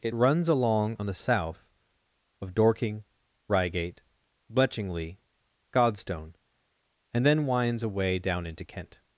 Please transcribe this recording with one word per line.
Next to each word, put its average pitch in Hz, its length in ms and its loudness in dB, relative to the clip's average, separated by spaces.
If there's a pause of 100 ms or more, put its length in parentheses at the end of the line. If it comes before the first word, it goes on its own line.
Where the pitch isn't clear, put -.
It 113 140 -4
runs 139 340 2
along 113 500 2
on 104 100 -4
the 95 80 -4
South 87 540 -2 (720)
of 92 140 -10
Dorking, 110 480 2 (460)
Reigate, 90 520 0 (500)
Bletchingley, 98 680 -2 (560)
Godstone, 101 640 -2 (800)
and 120 120 2
then 151 220 4
winds 120 360 0
away 95 360 -2
down 87 280 -2
into 82 160 -10
Kent. - 380 -14 (160)